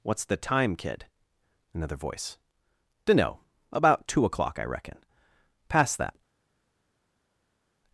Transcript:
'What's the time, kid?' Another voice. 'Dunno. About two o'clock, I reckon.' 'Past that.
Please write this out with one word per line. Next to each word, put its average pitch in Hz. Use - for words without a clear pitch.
'What's 107
the 98
time, 127
kid?' -
Another 80
voice. -
'Dunno. 110
About 151
two 131
o'clock, -
I 55
reckon.' -
'Past 151
that. -